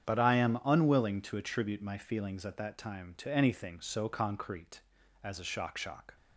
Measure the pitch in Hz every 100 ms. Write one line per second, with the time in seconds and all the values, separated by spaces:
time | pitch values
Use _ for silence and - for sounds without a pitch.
0 | - 110 120 123 120 117 135 156 156 139
1 | 110 98 101 104 - - 104 104 101 101
2 | - 110 101 95 101 - 107 - 113 95
3 | 90 90 139 143 135 - 90 87 - 113
4 | 110 - 107 101 - 90 85 - _ _
5 | _ _ 101 95 87 - 85 - 95 76
6 | - - _